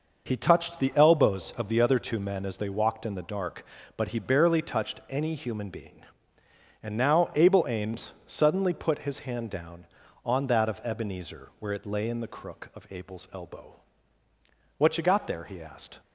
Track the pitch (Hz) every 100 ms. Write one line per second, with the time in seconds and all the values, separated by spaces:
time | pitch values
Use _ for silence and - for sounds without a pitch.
0 | _ _ - 127 - 170 - - 135 143
1 | 156 160 123 98 - - 104 113 120 127
2 | - 110 98 98 98 95 101 98 110 -
3 | 110 95 87 104 90 - - - - -
4 | 107 117 95 135 170 165 156 113 107 -
5 | - 135 160 156 123 107 101 82 73 -
6 | - _ _ _ _ _ _ _ 110 107
7 | 135 160 170 147 175 190 - 113 107 113
8 | - - - - 151 185 190 165 - 147
9 | 143 135 131 120 113 92 85 85 - _
10 | - _ 117 127 135 117 110 101 120 107
11 | 107 92 85 76 67 _ 107 101 107 104
12 | 110 117 117 - 95 - - - - 95
13 | 90 92 - 95 87 87 - - _ _
14 | _ _ _ _ _ _ _ _ 156 -
15 | 165 202 - 85 85 92 78 - - -
16 | _